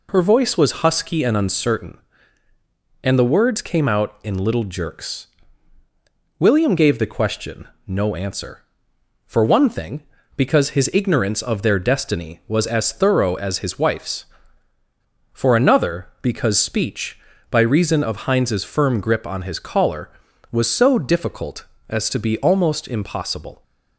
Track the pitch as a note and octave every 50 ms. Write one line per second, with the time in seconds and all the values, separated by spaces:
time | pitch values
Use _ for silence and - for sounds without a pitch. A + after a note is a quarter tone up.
0 | _ - - F#3+ E3+ G3 G#3+ C4+ C4 - - - D3+ B2+ - - - E3 - -
1 | - - E3+ D#3+ B2+ B2 G#2+ G#2 G2 F#2+ - - - A#2+ A2+ F#2+ - E2+ - _
2 | _ _ _ _ _ _ _ _ _ _ _ _ _ _ _ _ _ _ _ _
3 | - C3 C3 B2+ B2 A#2+ C#3 G3 A3+ B3+ A3 - - - - E3 D3 B2 G#2+ G#2
4 | G#2+ - - _ - A2 G2 F#2 F#2+ A2 A2+ A#2+ A2 G2 F2+ F#2 E2+ D#2 - -
5 | - - - - - _ _ _ _ _ _ _ _ _ - - _ _ _ _
6 | _ _ _ _ _ _ _ _ D#3 G#3 C#4 D#4 E4 D4 G3 D3+ D#3 D3 C3 A2+
7 | A2+ - - - A2+ G2+ - - - - D#2 - - - _ _ _ - F#2 F#2+
8 | G#2 G#2+ F2+ E2 F#2+ G2 - - - - - _ _ _ _ _ _ _ _ _
9 | _ _ _ _ _ _ - A#2 A2 A#2 F3 B3+ D4 A#3+ - - E2 D#2+ A#2 D3+
10 | _ _ _ _ _ _ _ - C3+ - - D3 C#3 - - C#3+ C3 C#3 - G3+
11 | G3 G3 F3 B2+ G2 G2 G#2+ - G#2+ A#2+ A2+ G2+ G2 A2 G2+ F#2+ F2+ A#2+ C3+ -
12 | - - G2+ F2 E2 D#2 E2+ _ _ - A2 A2 G#2 - A#2 A2+ - - - -
13 | F#3+ G3+ G3+ C#3 G2+ F#2 F2+ - G2+ G2 F#2 - - F2+ - - D3+ D3+ F2+ -
14 | - - - - - _ _ _ _ - _ _ _ _ _ _ _ _ _ _
15 | _ _ _ _ _ _ _ - - C3+ A#2+ A2+ B2 G3 C4 - C#3 F2 E2 F2+
16 | F2 - _ _ - B2 A2 - - A2+ G#2 - - - - A3 D#3+ G#2 - -
17 | - - - _ _ - _ _ _ _ - A#2 A#2 A2+ C3 E3+ F3+ C#3+ D#3+ D3
18 | C#3+ A2 A2 - - - C3 B2+ B2+ A#2 A2+ F#2+ - - - - D3 C3+ B2+ G#2+
19 | F#2 A2 A2+ A2 - E2 F#2+ F#2 F2+ F#2+ - - - - - G3+ F3+ A2 D#2 D2+
20 | D#2 - - - _ _ _ _ _ _ - A#2 A#2 - - - B3 C#4 C4+ A3
21 | C#3 A#2+ E3+ E3 - G#2+ - - F2+ D2 - - - _ _ _ _ - A#2 A2
22 | - - - A#2+ G#2+ A2+ A2 - - D#3+ F#3+ G3 F3+ D#3+ D3 - - - B2 A2
23 | G2 - - G2 F2 - - E2 D#2 - - _ _ _ _ _ _ _ _